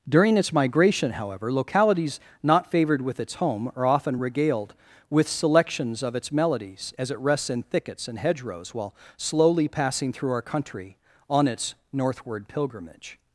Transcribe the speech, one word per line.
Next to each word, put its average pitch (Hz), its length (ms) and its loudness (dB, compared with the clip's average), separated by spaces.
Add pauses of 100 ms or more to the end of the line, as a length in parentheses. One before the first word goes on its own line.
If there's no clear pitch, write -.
During 196 260 6
its 196 160 2
migration, 147 600 2
however, 107 420 -8
localities 170 640 0 (220)
not 151 320 4
favored 156 300 2
with 127 180 -4
its - 160 -8
home 123 400 -2
are 127 100 -2
often 131 340 2
regaled 127 560 -2 (360)
"with 151 180 4
selections 151 760 0
of 120 100 -4
its 123 180 -6
melodies 127 680 -2
as 131 120 -4
it 120 80 -6
rests 139 320 0
in 120 120 -2
thickets - 460 -6
and 113 100 -10
hedgerows 120 560 -4
while 104 200 -6 (220)
slowly 160 520 4
passing 135 440 -2
through 127 200 -4
our 120 100 -2
country 98 560 -6 (320)
on 143 180 4
its - 280 -6 (160)
northward 127 560 -4
pilgrimage." 113 720 -8 (140)